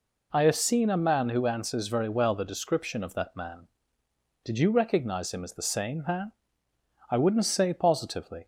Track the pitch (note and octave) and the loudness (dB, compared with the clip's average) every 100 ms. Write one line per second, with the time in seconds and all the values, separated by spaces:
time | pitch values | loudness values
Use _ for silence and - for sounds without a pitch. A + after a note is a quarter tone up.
0 | _ _ _ D3+ D#3 D#3 - A#3+ A3 F#3 | _ _ _ 4 4 4 0 2 2 2
1 | E3 D3 A#2+ A#2+ B2 A#2 A2 B2 G#2 A#2 | 2 2 2 0 0 -2 -4 -4 -2 -2
2 | A2 A2+ A#2 G2+ F#2+ F#2+ - D#3+ - A#2+ | 0 2 2 2 -4 -6 -2 -2 -2 -6
3 | F2+ - F2+ - E2+ E2+ E2+ _ _ _ | -4 -4 -6 -6 -10 -10 -20 _ _ _
4 | _ _ _ _ - A2+ F3 A#3 A3 F#3 | _ _ _ _ -6 2 4 4 2 0
5 | A#2 F#2 F2 F#2 F2+ - - - G#2 D#3 | 0 -4 -4 -8 -8 -8 -4 -2 -4 -4
6 | D3+ F3+ G#3 _ _ _ _ _ _ _ | -4 -4 -6 _ _ _ _ _ _ _
7 | - A#2+ E3 A3 G3 - F3+ E3+ F3 D3+ | -2 2 4 2 0 2 0 4 2 2
8 | A2+ - - E2+ | -2 -8 -8 -14